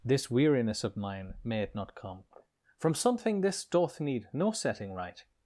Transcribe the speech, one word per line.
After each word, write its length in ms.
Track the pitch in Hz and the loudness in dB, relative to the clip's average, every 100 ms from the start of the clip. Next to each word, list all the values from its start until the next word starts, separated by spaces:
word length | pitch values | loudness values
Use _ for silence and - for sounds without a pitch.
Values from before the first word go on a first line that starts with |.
This 280 | 120 135 - | 2 0 2
weariness 520 | 120 151 135 113 107 | 4 6 6 2 0
of 140 | 110 104 | -4 -4
mine, 380 | 98 98 95 - | -6 -6 -10 -8
may 180 | 117 110 | -4 -2
it 140 | 101 | -2
not 200 | 104 98 | -4 -8
come 280 | - 98 95 _ - _ _ _ _ | -10 -12 -12 _ -20 _ _ _ _
From 160 | 160 | 0
something 460 | 156 247 247 226 208 | 2 0 2 0 2
this 220 | 190 190 | 0 -2
doth 360 | - 175 170 - | 0 2 2 0
need 280 | 147 123 98 | -4 -4 -4
no 180 | 139 202 | -2 0
setting 420 | 220 127 107 98 | 0 -4 -4 -8
right? 300 | 92 90 - _ _ | -8 -10 -12 _ _